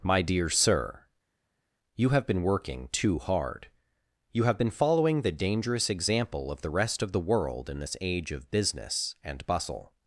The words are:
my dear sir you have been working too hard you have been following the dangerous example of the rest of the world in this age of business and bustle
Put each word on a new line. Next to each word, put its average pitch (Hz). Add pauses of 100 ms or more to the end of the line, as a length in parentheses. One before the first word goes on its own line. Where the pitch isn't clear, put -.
my 92
dear 87
sir - (920)
you 123
have 135
been 95
working 67
too 95
hard 76 (680)
you 113
have 117
been 117
following 156
the 110
dangerous 110
example 98
of 73
the 82
rest 101
of 95
the 95
world 82
in 71
this 71
age 90
of 69
business -
and 71
bustle 73 (140)